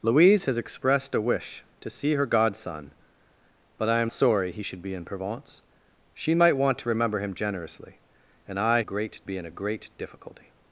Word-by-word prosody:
Louise 170 - +7
has 130 -3 0
expressed 135 +3 0
a - - +2
wish 120 +3 -2 0.2
to - - -9
see 150 +1 -1
her 140 0 +2
godson, 110 - -1 0.8
but 110 - -1
I 115 0 +3
am 115 0 0
sorry 105 -9 +2
he 105 +4 -8
should 90 -2 -8
be 95 -1 -6
in 90 -2 -8
Provence; 100 - -8 0.5
she 160 - 0
might 170 -3 +6
want 135 -1 +2
to 120 - -7
remember 115 -3 +1
him 100 -1 -4
generously, 95 -4 -7 0.5
and 95 0 -6
I 115 +3 +4
great 105 0 -5
be 95 -1 -5
in 85 - -8
a - - -10
great 105 +6 -6
difficulty. - - -14
110 Hz, 185 wpm, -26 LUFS, 95-130 Hz, 0.8 s, Louise